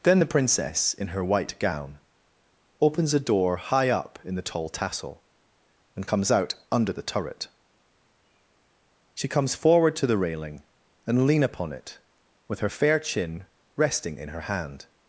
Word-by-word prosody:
Then 180 +1 +7
the 170 - +6
princess 145 -6 +3
in - - -7
her 95 +1 -4
white 100 0 0
gown 70 0 -3 0.8
opens 150 0 +3
a 145 - +4
door 90 -9 +1
high 130 +7 +1
up - - -2
in 95 0 -7
the 90 - -4
tall 80 -2 -5
tassel - - -6 0.7
and 95 0 -8
comes 100 -1 0
out - - +2 0.2
under 110 -5 +2
the - - -10
turret. - - -5 1.7
She - - -4
comes 135 -2 +1
forward 160 -1 +5
to 135 - +1
the 115 -3 +2
railing 80 -5 -5 0.4
and 125 +3 +3
lean 150 -1 +5
upon 90 - -4
it - - -13 0.5
with - - -5
her 105 - -1
fair 150 +7 +3
chin 90 - -4 0.3
resting 75 -4 0
in 75 - -10
her 85 +1 -9
hand. 80 -9 -6
100 Hz, 160 wpm, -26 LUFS, -, 1.7 s, Then